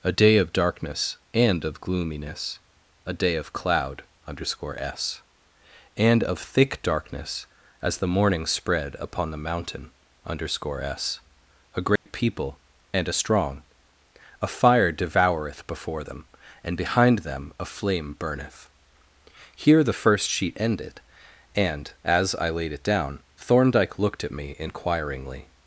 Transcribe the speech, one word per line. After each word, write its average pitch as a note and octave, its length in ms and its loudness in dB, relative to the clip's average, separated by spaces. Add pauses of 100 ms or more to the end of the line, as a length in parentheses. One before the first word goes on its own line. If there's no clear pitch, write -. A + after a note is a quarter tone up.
"'A F#2+ 80 2
day G#2+ 260 6
of F2+ 160 2
darkness F2 640 -2 (160)
and G#2 320 2
of - 160 -6
gloominess, D#2 760 -6 (460)
a F#2 60 -6
day F2 240 0
of D2+ 160 -6
cloud C#2+ 520 -2 (220)
underscore D2 520 -8
s, - 440 -8 (760)
and A#2 260 6
of F2+ 160 -2
thick - 420 0
darkness, - 640 -4 (360)
as - 160 -2
the F#2 100 -2
morning F#2 380 2
spread D2+ 520 -2
upon D#2+ 320 -4
the D2+ 80 -8
mountain D#2+ 540 -6 (340)
underscore D2+ 560 -6
s, - 380 -6 (540)
a F#2 80 -4
great G2 320 0
people D2+ 460 -2 (340)
and F2+ 160 0
a E2 40 -4
strong. D2 500 0 (800)
"'A - 60 -2
fire A#2+ 460 4
devoureth E2 760 0
before D2+ 380 -8
them, - 240 -14 (340)
and F2 160 -4
behind A#2+ 420 4
them C#2 380 -8
a F2 80 -6
flame E2+ 540 -4
burneth.'" D2+ 480 -8 (880)
Here D#3 260 6
the A#2+ 120 2
first - 360 4
sheet - 300 -4
ended, - 400 -2 (560)
and, D#2+ 360 0 (120)
as F2 320 2
I E2 140 -2
laid E2 220 -4
it D2 120 -10
down, D#2+ 400 -2 (120)
Thorndyke B2 600 4
looked G2+ 240 0
at - 80 -4
me C#2+ 300 -8
inquiringly. C#2+ 880 -6 (200)